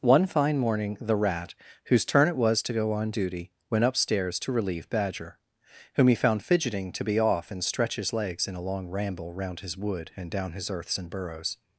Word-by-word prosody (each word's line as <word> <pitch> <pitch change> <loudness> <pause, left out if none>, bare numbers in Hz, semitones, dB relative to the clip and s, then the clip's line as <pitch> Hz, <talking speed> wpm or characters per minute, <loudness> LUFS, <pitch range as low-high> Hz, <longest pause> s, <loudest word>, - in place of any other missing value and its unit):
One 130 +8 +7
fine 150 -4 +2
morning 105 -5 0
the 110 -1 +1
Rat, 95 -5 -1 0.3
whose 120 -4 +4
turn 145 +1 +6
it 175 - -1
was 115 -3 +3
to 120 - -3
go 110 -1 0
on 110 +1 -2
duty, 90 -4 -4 0.2
went 110 0 +2
upstairs 105 -7 +2
to - - -3
relieve 95 -9 -2
Badger, 100 -4 -3 0.6
whom 130 - +6
he 125 - +7
found 110 -2 +2
fidgeting 115 - +1
to - - -3
be 105 0 +1
off 110 -3 +1
and 95 -2 -7
stretch 115 +5 0
his 105 -1 -2
legs 100 -6 -1
in 95 - -7
a 90 - -7
long 95 0 -5
ramble 90 -3 -5
round 95 -2 -6
his 95 -1 -6
wood 95 -4 -5
and 90 -4 -9
down 95 -3 -4
his 95 +1 -5
earths 90 -1 -2
and 90 -3 -9
burrows. 85 -4 -5
100 Hz, 215 wpm, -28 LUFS, 90-115 Hz, 0.6 s, One